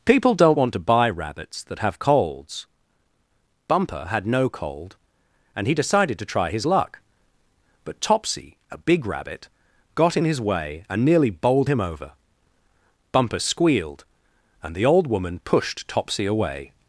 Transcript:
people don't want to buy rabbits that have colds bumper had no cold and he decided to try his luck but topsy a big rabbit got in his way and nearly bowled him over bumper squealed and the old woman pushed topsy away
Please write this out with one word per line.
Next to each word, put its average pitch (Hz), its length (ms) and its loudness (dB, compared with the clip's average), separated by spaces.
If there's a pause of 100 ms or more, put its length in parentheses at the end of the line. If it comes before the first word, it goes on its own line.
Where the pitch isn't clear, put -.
people 247 320 6
don't 160 220 6
want 127 180 2
to 98 60 -4
buy 117 300 4
rabbits 80 540 -8
that - 160 -12
have 104 200 -2
colds 80 680 0 (1000)
bumper 156 420 -2
had 101 160 -4
no 127 240 0
cold 80 480 -10 (580)
and 104 120 -4
he 139 80 0
decided 151 440 0
to 104 60 -8
try 92 240 -2
his 107 160 -4
luck 170 380 -2 (840)
but - 160 -12
topsy - 580 -2 (140)
a 78 60 -14
big 151 280 0
rabbit 80 420 -8 (480)
got 165 200 2
in 170 80 2
his 156 160 0
way 85 500 -4
and 104 140 0
nearly 156 260 4
bowled 127 400 0
him 139 140 0
over 78 320 -6 (1000)
bumper 117 260 0
squealed 98 680 0 (580)
and 82 120 -10
the 98 100 -2
old 165 220 4
woman 90 320 -4
pushed - 500 -4
topsy - 360 -4
away 82 500 -4 (140)